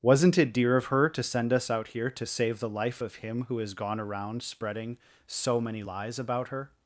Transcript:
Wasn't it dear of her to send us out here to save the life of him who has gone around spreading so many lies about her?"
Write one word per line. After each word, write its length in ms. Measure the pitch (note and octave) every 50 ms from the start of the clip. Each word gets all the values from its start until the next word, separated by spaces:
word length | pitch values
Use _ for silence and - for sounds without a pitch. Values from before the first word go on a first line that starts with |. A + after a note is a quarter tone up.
| -
Wasn't 340 | A#2+ C3+ C#3 E3 F3+ F3
it 160 | F3+ D#3 B2 G#2+
dear 240 | B2 A#2+ A#2+ B2+
of 80 | B2+ B2
her 240 | - C3+ C3+ D3 D#3+
to 120 | - -
send 320 | B2 - - B2 A#2 A#2 B2+
us 160 | B2+ - -
out 200 | A#2 A2 A2 -
here 200 | - A#2 A#2 C3
to 160 | - - A#2
save 340 | - - - A#2+ A2+ A#2 G#2
the 100 | A#2+ A2
life 340 | G#2 G#2 A2 B2 B2 -
of 140 | B2 G#2 -
him 300 | - - A2 A2+ A#2+ B2+
who 100 | - B2+
has 160 | A2+ G#2+ G2+ G2
gone 260 | - G#2+ G2+ G#2+ A2
around 420 | G#2+ G#2 G#2 G2+ G2+ G#2 A2 C3+
spreading 560 | - - - _ A2+ G#2+ G#2+ A2+ A2 A#2 A#2+ _ _ _ _ _ _
so 320 | - - - - C3 A#2+ A#2+
many 240 | A#2 A2+ A2 A2
lies 380 | G2+ G2 F#2 G2 G2+ A2+ A#2 B2+
about 300 | B2 A#2 B2 B2 B2+ -
her?" 220 | C#3 C3+ C3+ - _ _ _